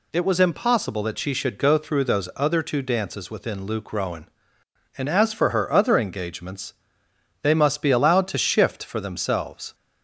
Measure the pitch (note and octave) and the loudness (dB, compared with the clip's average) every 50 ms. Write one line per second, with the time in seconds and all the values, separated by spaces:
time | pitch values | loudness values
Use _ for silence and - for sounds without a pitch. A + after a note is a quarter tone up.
0 | _ _ - E3+ E3+ F#3+ F#3 D#3 F#3 F3+ F3 - - A#3 B3 G#3+ - - G#2+ A2 | _ _ -4 0 0 0 4 4 2 2 2 -2 0 2 2 2 0 -2 -4 -2
1 | G#2 A2 G#2+ - - C#3+ C3+ - - B2+ G2+ - C#3 C#3+ D#3 D3+ D3+ - D#3 C#3+ | -2 -2 -4 -4 -4 -4 -4 -2 -2 -4 -2 2 2 4 4 2 0 0 0 0
2 | C3+ B2 A2 G2+ F2+ - - - C#3 D3+ E3 E3 D#3 - - C#3+ C3 B2 B2 A2+ | 2 2 0 0 0 -4 -4 -2 -2 0 0 0 -2 -2 -4 -4 -2 -2 -2 -2
3 | G#2 F#2+ - G#2 F2+ - A2+ G2 - A#2 G#2 G2 F#2+ G2 A2 A2 G#2+ - - G#2 | -2 -4 -8 -12 -10 -10 -12 -8 -6 -6 -6 -6 -4 -4 -4 -4 -4 -4 -4 -4
4 | G2 F2+ E2+ D#2+ D#2 _ _ _ _ _ _ _ _ _ _ _ _ _ _ - | -2 -4 -6 -8 -12 _ _ _ _ _ _ _ _ _ _ _ _ _ _ -6
5 | C3 C#3 D#3+ F#3+ A3 A3 - - D#3+ A2 G2+ A2+ G2 - C#3 F3 G#3+ B3+ A3 C#3+ | -4 0 2 2 2 2 2 0 0 2 2 0 0 4 2 2 4 4 2 2
6 | A2 F#2+ F2 G2 F2+ F2 E2+ - F2+ F#2 G2 - - - _ _ _ _ _ _ | 0 -2 -4 -6 -6 -6 -8 -10 -10 -10 -10 -10 -12 -16 _ _ _ _ _ _
7 | _ _ _ _ _ _ _ _ - C#3+ D#3+ D#3+ D3+ C#3+ - - - C#3+ C3 A#2+ | _ _ _ _ _ _ _ _ 0 2 4 4 4 2 2 0 0 2 2 4
8 | C3+ D#3 F3 F#3+ F#3 - - C3 - - - A3 F#3 - - - - - - A2+ | 4 4 4 4 2 0 -4 -4 -2 0 4 4 2 2 0 -8 -16 -8 -6 -6
9 | F#2+ G2 F2+ - - - A#2+ G2 D#2 D2 D2 - - - _ _ _ _ _ _ | -4 -4 -6 -6 -2 0 0 0 -2 -6 -10 -14 -16 -16 _ _ _ _ _ _